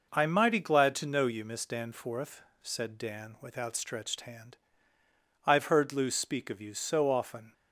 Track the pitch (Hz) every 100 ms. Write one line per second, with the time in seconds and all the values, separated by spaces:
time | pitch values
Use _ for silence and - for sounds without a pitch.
0 | _ - 151 180 233 226 - 151 139 135
1 | 151 143 127 113 107 117 - 120 117 117
2 | 123 117 147 - _ _ - - 113 110
3 | 113 107 110 110 131 127 120 - - 117
4 | 107 - - 117 117 - _ _ _ _
5 | _ _ _ _ - 143 - 160 135 139
6 | 131 - - 135 - 98 104 104 - 160
7 | 143 127 - - 110 _ _